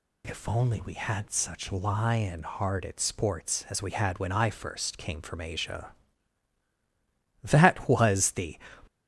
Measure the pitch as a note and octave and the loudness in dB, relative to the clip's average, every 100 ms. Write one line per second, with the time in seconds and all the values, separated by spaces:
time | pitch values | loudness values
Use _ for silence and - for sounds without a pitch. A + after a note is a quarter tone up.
0 | _ _ - - - A2 B2+ G#2+ F2 - | _ _ -14 -8 -2 0 2 0 -4 -6
1 | - G2 G#2 - - E2+ - G2 G2 G2+ | -4 -4 -2 -4 -4 -6 -6 -2 0 2
2 | A#2 A#2 G2+ E2+ D#2+ - G2 G2 - - | 2 2 0 -4 -10 -4 -2 -2 -4 -4
3 | - - G#2+ E2+ - - - - F#2+ - | -4 0 -2 -2 -4 -6 -4 -6 -4 0
4 | G#2 - F#2 G2 A2+ - E2+ - - - | -2 0 -2 2 0 -2 -10 -6 -6 -6
5 | - D#2+ - E2 E2 D#2+ - - - - | -8 -8 -8 -8 -6 -6 -6 -8 -10 -18
6 | _ _ _ _ _ _ _ _ _ _ | _ _ _ _ _ _ _ _ _ _
7 | _ _ _ _ - D3+ F3 - - B2 | _ _ _ _ 4 8 8 6 2 6
8 | A#2 G2 - - E2+ - - - - _ | 6 6 2 0 -6 -10 -20 -20 -20 _